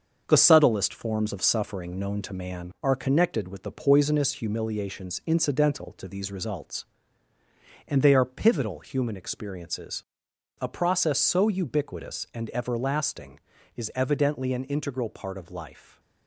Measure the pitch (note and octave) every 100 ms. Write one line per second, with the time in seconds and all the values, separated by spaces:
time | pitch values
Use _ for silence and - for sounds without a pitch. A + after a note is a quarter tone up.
0 | _ _ - D3 - D#3+ C#3+ G#2+ - -
1 | A2+ A2 G#2+ G2 - A2 G#2 G2 F2 F#2
2 | G2 G2+ - F#2 F#2 F2+ F2+ - C3+ C3
3 | C3+ C#3+ F3 A#2 F#2 G2 B2 - C#3 C#3+
4 | C#3+ D3+ C#3 - A2 A2 A2+ G#2+ G2+ -
5 | F#2 - - E3 - C3+ D3+ - A2+ -
6 | F#2 G2 G2 G2 G#2+ F#2 - - - _
7 | _ _ _ _ _ _ - - - C#3
8 | C#3+ C3+ B2+ - A3+ F#3 A2 D2+ - C3
9 | A#2+ G2 - - G#2 F#2 E2+ - D#2+ -
10 | _ _ _ _ _ _ B2+ - F3 F3+
11 | D#3+ C#3 - F3+ G#3+ F#3 D#3 D3 C#3 F2
12 | D2 - - A#2 A2+ B2 A#2+ A#2+ C3 D3
13 | D3+ - C3+ - _ _ _ - G#2 -
14 | C3 C#3 D3 C#3 C3 B2+ C3 C#3+ C#3+ B2+
15 | A#2 - G2 F#2 F2 F2+ D2 - - _
16 | _ _